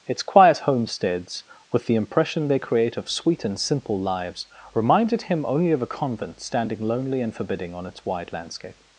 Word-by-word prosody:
Its - - -3
quiet 350 -3 +8
homesteads, 110 -9 -2 0.3
with - - 0
the 115 - +2
impression 155 +8 0
they 140 -2 +2
create 115 -2 0
of - - -7
sweet 165 -1 0
and 100 - -4
simple 120 -9 -1
lives, 95 -2 -4 0.3
reminded 215 - +3
him 165 -5 -2
only 165 +6 +1
of 155 -5 +2
a 120 - -2
convent 125 -6 -6
standing 110 -1 -3
lonely 125 +4 -2
and 110 -2 -4
forbidding 90 -4 -6
on 90 +1 -10
its 90 - -15
wide - - -5
landscape. - - -11
120 Hz, 180 wpm, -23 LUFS, 105-150 Hz, 0.3 s, quiet